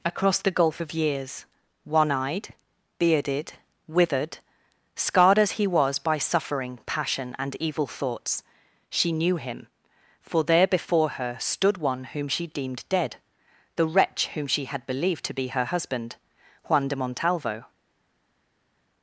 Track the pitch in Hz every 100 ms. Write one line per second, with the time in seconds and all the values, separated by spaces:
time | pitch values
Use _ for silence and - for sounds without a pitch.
0 | 175 - 196 185 196 175 165 - 160 160
1 | 156 139 135 - - _ _ _ - 156
2 | 151 139 131 175 - - _ _ _ _
3 | 170 156 139 139 165 - _ _ - 160
4 | 175 135 156 - _ _ _ _ _ -
5 | - 196 180 202 202 - 202 175 139 143
6 | 160 151 - 165 - 139 127 123 - 160
7 | 139 - 123 - 139 - 160 147 139 -
8 | 135 120 - - _ _ _ _ _ -
9 | 170 160 170 175 123 120 - _ _ _
10 | _ _ - 165 147 165 190 180 - 165
11 | 151 - 123 120 - - 196 190 147 127
12 | 127 147 143 - 170 - 131 127 - 185
13 | 135 - _ _ _ _ _ - 160 170
14 | - - - 165 143 - 131 139 - 131
15 | 180 165 - 135 131 131 120 175 - 123
16 | 117 - _ _ _ _ - 151 135 135
17 | 127 127 170 180 123 107 - _ _ _
18 | _ _ _ _ _ _ _ _ _ _